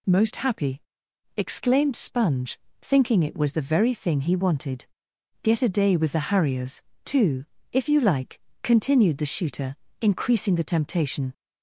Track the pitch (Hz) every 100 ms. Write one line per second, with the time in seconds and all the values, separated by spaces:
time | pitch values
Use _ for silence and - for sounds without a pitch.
0 | - 180 220 - 269 - 139 135 _ _
1 | _ _ _ - 190 - 247 262 294 240
2 | - 247 202 131 123 - - _ - 277
3 | 240 214 151 - 147 156 139 160 233 240
4 | 180 143 147 180 185 147 139 127 - _
5 | _ _ _ _ 220 226 240 190 202 175
6 | 156 160 143 202 151 127 127 - _ -
7 | - 277 190 131 139 - _ 262 277 294
8 | 233 139 127 - - _ - 233 - 277
9 | 196 143 151 - 160 - 131 139 - _
10 | 214 185 - 233 - 170 160 165 151 175
11 | 147 - 131 - _ _